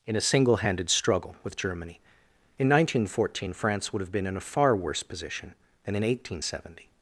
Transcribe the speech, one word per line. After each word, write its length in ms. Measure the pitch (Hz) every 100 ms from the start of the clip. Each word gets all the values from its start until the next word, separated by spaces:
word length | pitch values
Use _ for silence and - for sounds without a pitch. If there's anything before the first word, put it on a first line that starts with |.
| -
In 80 |
a 60 | 107
single 360 | - 139 127 107
handed 320 | 104 90 87
struggle 460 | - - 95 - -
with 120 | 95
Germany, 460 | - 98 87 85 82 _ _ _ _ _ -
in 120 | 135
nineteen 360 | 147 165 127 104
fourteen, 460 | - 98 - 98
France 400 | 87 110 101 -
would 80 | 107
have 120 | 90
been 140 | 101 95
in 120 | 95
a 80 | -
far 280 | 147 143
worse 300 | 104 85 71
position 520 | - - 80 - - - _ _
than 100 | -
in 100 | 101
eighteen 380 | 110 123 - 87
seventy. 480 | - - 82 80 - _